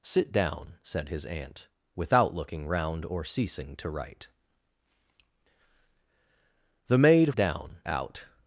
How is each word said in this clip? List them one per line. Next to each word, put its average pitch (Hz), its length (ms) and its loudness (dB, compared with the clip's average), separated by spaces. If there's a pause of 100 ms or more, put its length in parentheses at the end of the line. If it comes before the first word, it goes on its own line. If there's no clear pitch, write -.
"Sit - 300 0
down," 87 500 -2
said 73 280 -6
his 76 180 -6
aunt, 71 400 -10 (300)
without 101 360 4
looking 80 340 -8
round 80 380 -2
or 85 200 -6
ceasing 73 520 -4
to - 120 -10
write. 71 400 -10 (2500)
The 127 120 4
maid 151 360 8
down - 500 -2
out. 67 420 -6 (220)